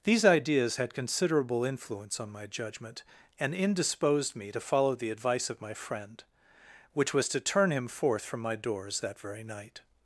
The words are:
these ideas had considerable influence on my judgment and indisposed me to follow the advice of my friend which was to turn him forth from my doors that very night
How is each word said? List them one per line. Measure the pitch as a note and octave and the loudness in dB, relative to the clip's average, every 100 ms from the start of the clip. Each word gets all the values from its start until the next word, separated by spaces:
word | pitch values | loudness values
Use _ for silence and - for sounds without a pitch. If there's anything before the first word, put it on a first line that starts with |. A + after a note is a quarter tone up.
these | - A3+ | 4 6
ideas | G#3+ E3 C3+ C#3+ A#2+ - | 8 6 4 2 2 0
had | B2 | -4
considerable | - B2+ - F3+ D#3 B2 A#2+ | -4 -4 0 2 2 2 0
influence | B2+ C3 - G2+ G#2 - | 0 -4 -8 -10 -6 -8
on | G#2+ | -8
my | G#2 G#2 | -10 -10
judgment | - A2 - A#2 - - - - - | -8 -8 -10 -14 -16 -18 -20 -20 -4
and | C#3 | -4
indisposed | F#3 G3 F#3 D3+ - D3 D3 C3+ | 0 0 2 0 2 2 4 0
me | A#2 G2+ | -6 -6
to | A2 | -6
follow | - C#3 C3+ | 0 2 4
the | B2 A#2 | 2 -4
advice | A2 B2 A#2+ - | -2 0 0 -2
of | A2+ | -6
my | G#2+ | -10
friend | A2 - A2 G2+ A2+ - _ _ - - - - | -10 -8 -8 -8 -18 -20 _ _ -20 -20 -20 -6
which | D3 C3+ | 0 2
was | C#3+ A#2+ | 2 0
to | C#3 | -2
turn | - G3+ F#3+ | 0 4 4
him | C#3 A#2+ | 2 -2
forth | - D3 G#2+ | 0 0 0
from | - B2 | -4 -6
my | A2+ | -4
doors | A2 A#2+ G2+ G2 - | -4 -4 -4 -4 -6
that | G2+ G2+ | -6 -6
very | G#2 G#2 | -10 -10
night | A2 G#2 G#2 - _ _ | -10 -12 -14 -18 _ _